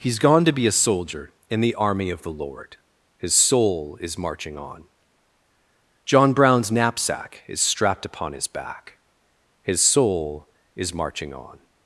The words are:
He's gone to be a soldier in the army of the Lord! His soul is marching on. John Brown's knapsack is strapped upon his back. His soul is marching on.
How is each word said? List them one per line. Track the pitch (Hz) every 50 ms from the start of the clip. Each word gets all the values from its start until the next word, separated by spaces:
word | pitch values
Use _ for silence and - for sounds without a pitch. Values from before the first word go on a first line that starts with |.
He's | - 127 117
gone | 110 - 147 151 165 170
to | 165
be | 143 135 120
a | 110
soldier | 98 - - 120 101 90 87 78 - 73 73 - _ _ _
in | _ 117 110
the | 117 117 -
army | - 107 104 98 98 98 92
of | 87 82 -
the | 85
Lord! | 80 76 73 71 65 58 57 _ - _ _ _ _ _ _ _ _ _
His | - 87 -
soul | - - - 135 123 113 101 90 80 76 73 - -
is | 90 85 -
marching | - 87 85 76 - - 80 76
on. | 76 71 - - - 80 _ _ _ _ _ _ _ _ _ _ _ _ _ _ _ _ _ _ _ _ _ _ _ _
John | - 143 135 135 139 131
Brown's | 139 139 131 127 120 113 98
knapsack | 113 117 117 117 117 - - - 73 - - - - - _
is | - 95 -
strapped | - - - - 107 98 98 - -
upon | - - - 85 76 71
his | 67 -
back. | - - 69 69 64 - - _ - _ _ _ _ _ _ _ _ _ _ _ _ _ _
His | _ - 92 -
soul | - - - 143 131 107 95 85 78 76 73 76 - _ _ _ _ _ _
is | - - 87
marching | 87 85 80 71 - - 80 71 69
on. | 65 62 - - - _ _ _ _ _